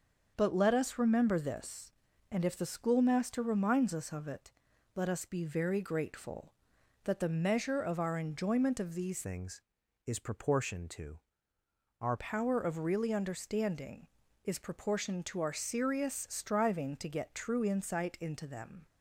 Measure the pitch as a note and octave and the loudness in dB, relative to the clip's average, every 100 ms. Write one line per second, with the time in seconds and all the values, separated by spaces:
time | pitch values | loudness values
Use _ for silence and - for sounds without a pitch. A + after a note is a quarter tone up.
0 | _ _ _ - G#3 F#3 G3+ A#3+ C4 - | _ _ _ 2 2 6 6 6 2 2
1 | A#3 A3+ A#3 F3+ C#3+ - - - - _ | 4 6 4 4 0 -6 -8 -14 -16 _
2 | _ _ _ F#3+ F3 - F3 - A3+ B3 | _ _ _ 0 0 0 -6 -2 2 6
3 | B3 B3 A#3+ - A#3 G#3+ G3 C4 B3 E3 | 6 4 2 -2 0 2 4 4 4 0
4 | - D#3 D3+ C3+ - _ _ _ _ - | -4 -8 -6 -10 -12 _ _ _ _ -4
5 | F3+ F3 - F3+ D#3+ D#3+ E3+ G3 F#3+ D#3+ | -2 -2 -4 -4 -2 0 2 0 0 -2
6 | C#3 - - - - _ _ _ _ _ | -2 -6 -10 -10 -12 _ _ _ _ _
7 | - F#3+ F3 E3 F3+ A3+ C4+ C#4 - E3+ | -2 0 0 2 2 2 2 -2 0 0
8 | E3 E3 D#3+ D3+ F#3 A#3+ C4 B3 F3 E3 | 0 0 -2 -2 2 4 4 2 -2 -4
9 | F3+ F#3 G2 F2+ F2+ - _ _ _ _ | -4 -4 -4 -6 -6 -12 _ _ _ _
10 | - A#2 - A2 - C#3 - F2+ E2+ - | -6 -6 -4 -4 2 2 2 -6 -8 -8
11 | D2+ D#2+ _ _ _ _ _ _ _ _ | -10 -12 _ _ _ _ _ _ _ _
12 | A#2+ A#2+ - G#3+ A#3+ B3 F3 D#3+ D#3+ G3+ | -2 -2 -2 -2 0 2 0 -2 0 0
13 | A3+ G#3+ F#3 F3 - G#3 A3 D3+ C3+ - | 0 0 -2 -6 -4 0 0 -2 -8 -14
14 | - _ _ _ - F3 - - - G#3 | -18 _ _ _ -6 -6 -6 -6 -2 -2
15 | - F#3 E3+ F#3 D#3 - - A#3 C4 C4+ | -2 -4 -4 0 0 -2 -4 0 0 0
16 | C#4 - - - - G#3 A3+ E3+ C#3 C#3+ | -2 -4 -8 -8 -2 2 2 2 -4 -6
17 | D#3+ D3 - - - A#3+ G#3 G3 - E3+ | -4 -4 -6 -8 -2 0 2 0 0 -2
18 | F3+ - E3 D3+ C#3+ B2 A2+ F#3 - _ | -2 -4 -8 -6 -8 -10 -12 -16 -20 _